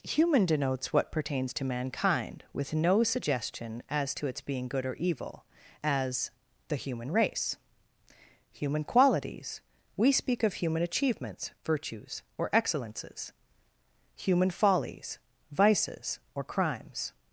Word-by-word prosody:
Human 300 - +4
denotes 135 -5 0
what 150 - +3
pertains 135 -5 -2
to 135 - -3
mankind, 125 - -1
with 140 +2 -4
no 175 +8 +5
suggestion 125 - -2
as 145 -2 -1
to - - -4
its 130 - -4
being 130 -3 -4
good 130 +1 -2
or 130 0 -3
evil; 175 -4 -3 0.4
as, 135 -4 0 0.4
the - - 0
human 125 0 -6
race; 220 +1 +2 0.9
human 150 +1 -2
qualities; 260 - +3 0.4
we 260 +6 +6
speak 245 -3 +2
of 210 - +1
human 165 -1 0
achievements, 235 +9 -1
virtues, 150 -9 -3
or - - -1
excellences, - - 0 0.8
human 185 0 +2
follies, 190 -1 +1 0.3
vices, 200 +7 +3
or - - -5
crimes. - - -2
155 Hz, 120 wpm, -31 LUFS, 130-195 Hz, 0.9 s, we